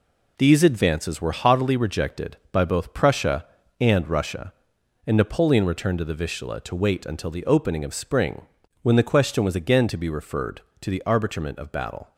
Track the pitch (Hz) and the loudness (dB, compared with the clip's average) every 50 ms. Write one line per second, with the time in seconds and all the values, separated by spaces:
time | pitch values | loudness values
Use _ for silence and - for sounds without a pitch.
0 | _ _ _ _ _ _ _ - 135 139 151 147 170 170 123 104 107 87 78 76 | _ _ _ _ _ _ _ 2 6 6 6 8 6 4 4 4 2 2 2 2
1 | - 87 80 - 87 80 - - - 123 127 127 131 131 131 123 120 98 - 87 | -2 -6 -6 -2 -4 -4 -4 2 4 4 4 4 2 0 0 0 0 -2 0 -2
2 | 73 67 - - 73 - - _ _ _ - 95 90 82 92 87 - - _ - | -4 -4 -4 -8 -10 -10 -10 _ _ _ 0 0 2 2 0 -2 -2 -4 _ 2
3 | - 143 135 - - 85 67 71 - _ _ _ _ _ _ _ 123 117 104 92 | 2 2 2 2 -2 -2 -2 -2 -6 _ _ _ _ _ _ _ 2 2 4 2
4 | 78 73 80 73 73 - - - - 95 _ _ _ _ _ _ _ _ _ _ | 0 0 -2 -2 -2 -4 -10 -12 -14 -14 _ _ _ _ _ _ _ _ _ _
5 | _ - 110 107 101 - - - 165 156 143 110 98 87 82 - - 101 90 85 | _ 0 2 2 2 0 0 0 2 4 4 4 2 0 -2 -2 -2 -4 -2 -2
6 | 82 76 80 78 87 82 - - - 62 55 58 _ - 90 87 98 104 95 - | -4 -6 -4 -6 -6 -6 -6 -8 -8 -10 -10 -10 _ -10 -4 -2 0 0 0 -2
7 | - - 80 - - 85 78 87 - - 143 160 - 98 82 78 71 69 - - | -4 -10 -10 -8 -8 -8 -8 -6 0 0 0 2 2 -2 -4 -4 -6 -6 -8 -10
8 | - _ 143 131 95 65 50 - - _ _ _ _ _ _ _ _ 123 117 120 | -8 _ -2 0 0 -2 -4 -10 -18 _ _ _ _ _ _ _ _ 4 4 4
9 | 117 - - 147 135 - - 135 104 95 90 92 82 - 127 131 120 104 - 82 | 4 4 2 2 2 2 -2 0 0 0 -2 -2 0 2 2 2 2 0 -2 -4
10 | 85 82 76 76 - - - 76 64 53 - - _ _ _ _ - - 95 87 | -4 -6 -6 -6 -8 -6 -6 -6 -6 -6 -10 -14 _ _ _ _ -6 -4 -4 -4
11 | - 104 113 117 107 101 - - 80 71 60 - 71 73 - 73 64 55 - - | 0 0 0 0 0 -2 -6 -6 -6 -6 -8 -10 -14 -8 -8 -6 -6 -6 -10 -12
12 | - _ _ | -16 _ _